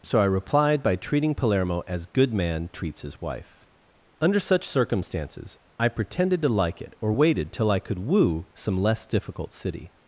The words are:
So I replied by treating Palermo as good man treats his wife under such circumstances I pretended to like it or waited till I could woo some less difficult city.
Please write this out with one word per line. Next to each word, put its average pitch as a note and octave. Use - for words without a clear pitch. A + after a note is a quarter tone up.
So -
I G2+
replied C#3+
by G2+
treating D3
Palermo F#2
as F2
good C3
man E2+
treats -
his C#2+
wife C2+
under G3+
such F#3
circumstances -
I A#2
pretended F3
to C#3+
like F#2+
it -
or A2
waited A2
till G#2+
I G2
could F2+
woo G2+
some F#2+
less G#2
difficult -
city. E2+